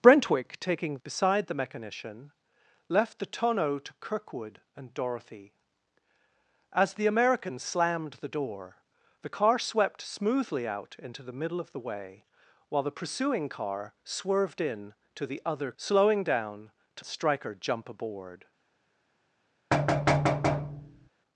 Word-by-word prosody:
Brentwick 245 - +9
taking 170 -5 -2
beside 195 0 +2
the 170 - -4
mechanician, 115 0 -8 0.6
left 215 +5 +2
the 200 - -4
tonneau 190 -14 +1
to 140 - -13
Kirkwood 210 - -7 0.2
and 130 -3 -15
Dorothy. 115 -5 -6 1.2
As 190 +1 +4
the 210 +2 0
American 225 - +4
slammed 165 -1 0
the 145 - -8
door, 100 -11 -6 0.4
the - - -8
car 225 +4 +4
swept 215 -3 +1
smoothly 220 - -1
out 100 -2 -6
into 125 +1 -12
the 125 -1 -11
middle 165 +6 -4
of 170 - -10
the - - -7
way, 100 0 -9 0.5
while 145 -1 +2
the 145 - -2
pursuing 180 - -2
car 100 +2 -5
swerved 195 -4 0
in 105 -1 -4 0.2
to 145 - -5
the 135 - -7
other 145 -5 -3
slowing 200 0 +5
down 105 -6 -2 0.3
to - - -12
Stryker - - -1
jump 115 +5 -4
aboard. 100 -5 -10
145 Hz, 125 wpm, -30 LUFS, -, 1.2 s, Brentwick